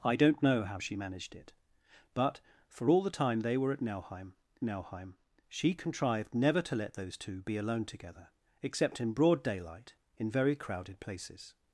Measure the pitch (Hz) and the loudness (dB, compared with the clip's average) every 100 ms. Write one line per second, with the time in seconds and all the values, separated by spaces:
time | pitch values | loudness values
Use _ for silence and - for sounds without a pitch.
0 | 123 120 147 151 139 123 95 98 - 101 | 2 6 6 6 4 4 0 -6 -6 -4
1 | 98 92 - - - _ _ _ _ - | -6 -8 -12 -16 -20 _ _ _ _ -20
2 | _ - 131 - _ _ _ - 120 180 | _ 0 0 -2 _ _ _ 0 4 6
3 | 196 - 131 113 117 127 135 139 117 98 | 4 0 2 2 0 0 0 -2 -4 -4
4 | - 92 95 _ _ _ 117 98 92 90 | -8 -12 -14 _ _ _ -4 -4 -8 -12
5 | 92 - _ _ _ - 156 185 165 - | -12 -18 _ _ _ 0 0 0 -6 -2
6 | 135 110 104 120 139 165 165 120 104 - | 0 0 0 2 4 2 0 -4 -4 -8
7 | 92 - - 92 95 104 104 117 107 - | -10 -10 -10 -8 -4 -2 0 -2 -4 -8
8 | 90 90 90 _ _ _ 139 - 151 - | -14 -16 -20 _ _ _ -8 -2 -2 0
9 | 117 110 160 160 135 98 82 85 - _ | -2 4 6 6 0 -4 -8 -14 -18 _
10 | _ _ 110 131 135 147 - 92 90 95 | _ _ -2 2 2 0 -4 -6 -6 -12
11 | - 92 - - - _ _ | -12 -10 -12 -16 -20 _ _